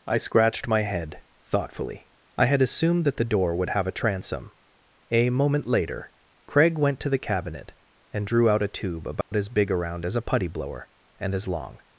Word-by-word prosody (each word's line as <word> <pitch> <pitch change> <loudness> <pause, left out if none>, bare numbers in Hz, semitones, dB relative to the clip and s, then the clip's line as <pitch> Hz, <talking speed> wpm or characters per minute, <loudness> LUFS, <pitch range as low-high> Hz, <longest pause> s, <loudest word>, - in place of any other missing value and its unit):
I - - +2
scratched 115 +1 +3
my 110 -1 +3
head, 85 -7 -4 0.2
thoughtfully. - - -4 0.3
I - - +6
had 135 +2 +3
assumed 165 +6 +3
that 145 -2 +1
the 115 - +2
door 95 -7 +1
would 90 +1 -1
have 100 -2 0
a 95 - -2
transom. 100 -5 -3 0.6
A 115 +1 +4
moment 145 +3 +2
later, - - -1 0.3
Craig 160 +2 +5
went 140 -3 +2
to 145 - -2
the 135 - +2
cabinet - - -5 0.4
and 105 -1 -2
drew 115 +2 +4
out 105 0 +3
a 105 - +1
tube 85 -5 -5
about 105 - -5
as 100 -1 0
big 105 -3 +1
around 85 -2 -2
as 90 - -3
a 120 - +1
putty 95 -5 0
blower - - -8 0.3
and 95 0 -3
as 95 +1 -3
long. 85 -9 -6
105 Hz, 195 wpm, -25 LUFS, 95-125 Hz, 0.6 s, I